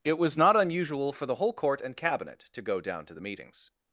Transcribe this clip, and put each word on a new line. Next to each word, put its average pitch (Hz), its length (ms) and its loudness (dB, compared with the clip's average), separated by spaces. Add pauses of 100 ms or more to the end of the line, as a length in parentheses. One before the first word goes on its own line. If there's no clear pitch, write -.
It 160 140 0
was 165 180 2
not 185 220 8
unusual 160 560 0
for 139 140 -6
the 131 80 0
whole 208 180 0
Court 139 260 0
and 131 160 -8
Cabinet 143 580 -6
to 123 100 -10
go 95 180 -2
down 85 240 -6
to 85 80 -18
the 80 80 -14
meetings. 95 540 -14 (200)